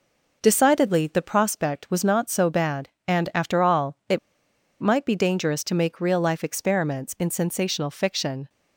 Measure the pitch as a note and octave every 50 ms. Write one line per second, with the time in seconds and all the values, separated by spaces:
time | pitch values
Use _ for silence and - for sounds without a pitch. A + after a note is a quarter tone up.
0 | _ _ _ _ _ _ _ _ - A3 G#3 - C4 C#4 D4+ D4 C#4+ G3 F#3 E3
1 | D#3 D3+ _ F3+ - - - G#3 G#3+ G#3+ - _ D#3+ D3 C#3+ - - _ F3 F3+
2 | - G3 G3+ A3+ A#3 - - - F3+ E3+ D#3 F3 E3 D#3 C#3+ C#3 C#3 - _ _
3 | _ - F3+ F3 E3+ - - E3+ E3 - - F3 F3+ F3+ F3 D#3 C#3+ C#3 C#3+ _
4 | _ _ F#3+ E3 _ _ _ _ _ _ _ _ _ _ _ _ G3 G3+ A3+ C#4
5 | - - G#3+ F3 F#3+ F#3 F#3 F3+ - D#3 D3+ D3+ - - F3+ E3+ E3+ E3 - -
6 | F3 F3+ F#3 F3 E3+ E3 E3 D#3+ - D3+ - - _ F#3+ G3 F#3+ E3 D3 C#3 C3
7 | C3 - - _ F3+ E3+ - - F3 F3 - - F#3 F#3 - - D3+ C#3+ - -
8 | - F#3+ - - - E3+ C3 C3 C#3 - _ _ _ _ _